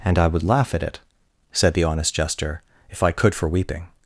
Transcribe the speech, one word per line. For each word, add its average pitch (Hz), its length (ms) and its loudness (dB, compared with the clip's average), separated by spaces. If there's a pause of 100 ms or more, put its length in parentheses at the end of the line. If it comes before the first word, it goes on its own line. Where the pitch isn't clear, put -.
And 90 140 2
I 85 100 4
would 82 160 0
laugh 120 300 2
at 82 100 -2
it," - 160 -8 (520)
said 87 240 2
the 87 80 2
honest 78 300 0
Jester, 78 500 -4 (260)
"if - 140 -4
I 87 80 4
could 101 240 2
for 87 120 -2
weeping." 87 440 -4 (140)